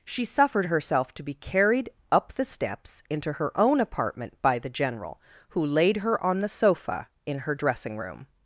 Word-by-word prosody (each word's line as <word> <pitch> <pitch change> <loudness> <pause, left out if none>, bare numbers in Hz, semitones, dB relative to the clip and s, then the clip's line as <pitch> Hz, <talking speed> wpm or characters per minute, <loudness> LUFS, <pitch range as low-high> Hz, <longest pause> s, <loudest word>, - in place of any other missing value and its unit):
She 245 - -3
suffered 225 -5 +3
herself 145 -6 +1
to - - -10
be 145 -1 -7
carried 200 - +2 0.2
up - - +3
the 265 - -1
steps 265 - -1
into 150 0 -3
her 145 -1 -4
own 250 +9 +5
apartment 125 - -4
by 130 -3 +3
the 135 - -9
general, 125 -5 -4 0.3
who 170 - -1
laid 160 +8 +3
her 225 +2 0
on 185 +1 +1
the 205 +1 -1
sofa 205 -4 +1 0.2
in 145 -2 -5
her 150 +3 -3
dressing 125 -6 -2
room. 135 +4 -10
155 Hz, 185 wpm, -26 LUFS, 140-210 Hz, 0.3 s, own